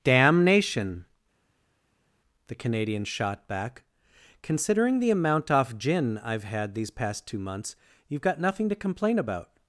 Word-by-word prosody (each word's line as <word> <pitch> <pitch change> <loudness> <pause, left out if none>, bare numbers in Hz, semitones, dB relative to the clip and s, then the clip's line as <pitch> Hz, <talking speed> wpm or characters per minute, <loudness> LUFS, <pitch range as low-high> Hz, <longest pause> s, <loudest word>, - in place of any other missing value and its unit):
"Damnation!" 140 - +5 1.4
the - - -11
Canadian 110 -3 -3
shot 100 0 -4
back. 110 +5 -7 0.6
"Considering 220 - +2
the 240 -2 +2
amount 155 -6 +1
off 130 -5 +3
gin 130 - -1
I've 110 0 -5
had 105 -1 -6
these 110 -1 -5
past 105 -3 -6
two 110 - -7
months, 95 +2 -8 0.3
you've 145 -1 -6
got 185 -3 0
nothing 195 +4 0
to 205 - -1
complain 205 +3 -1
about!" 90 - -5
130 Hz, 135 wpm, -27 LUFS, -, 1.4 s, Damnation